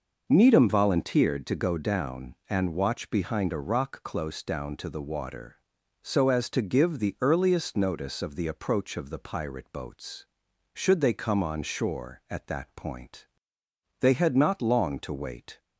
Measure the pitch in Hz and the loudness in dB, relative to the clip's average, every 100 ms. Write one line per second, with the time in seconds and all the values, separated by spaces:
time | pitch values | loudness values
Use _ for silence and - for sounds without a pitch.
0 | _ _ _ 147 247 208 113 104 104 87 | _ _ _ 6 8 8 6 6 4 2
1 | - 156 98 71 65 80 98 85 90 98 | 2 2 2 0 -4 -2 -2 -2 -2 -2
2 | 69 64 64 - _ 98 92 82 101 - | -4 -8 -12 -16 _ 0 0 0 -2 -2
3 | - 107 92 110 92 80 71 120 135 - | -4 -4 -2 -2 -2 -2 -2 -2 -2 -8
4 | - 98 78 - - 80 71 73 85 76 | -8 -4 -4 -6 -6 -6 -4 -6 -8 -8
5 | 71 76 65 62 57 _ _ _ _ _ | -6 -6 -6 -10 -16 _ _ _ _ _
6 | - 147 131 123 120 - 98 127 175 151 | -2 2 4 2 0 -2 2 2 2 2
7 | 104 - 131 170 185 180 - 104 95 78 | -2 0 2 2 2 0 0 -2 -2 -2
8 | 69 - 87 71 80 78 - 107 - - | -6 -6 -6 -4 -4 -4 -2 -2 -2 -10
9 | 69 78 - 85 76 65 - 71 62 55 | -8 -12 -8 -8 -6 -10 -12 -10 -10 -12
10 | - - _ _ _ _ _ - - 190 | -16 -16 _ _ _ _ _ -4 0 2
11 | 139 110 - 101 85 78 76 - 107 71 | 2 0 0 2 2 -2 -6 -4 -4 -4
12 | 62 64 _ 87 - 69 69 - 87 62 | -8 -16 _ -10 -6 -8 -8 -10 -10 -10
13 | 60 - _ _ _ _ _ _ _ _ | -14 -20 _ _ _ _ _ _ _ _
14 | 131 131 170 131 156 196 113 120 85 69 | 2 4 2 4 2 2 2 2 2 -2
15 | - 69 69 58 - - _ | -6 -6 -6 -10 -16 -20 _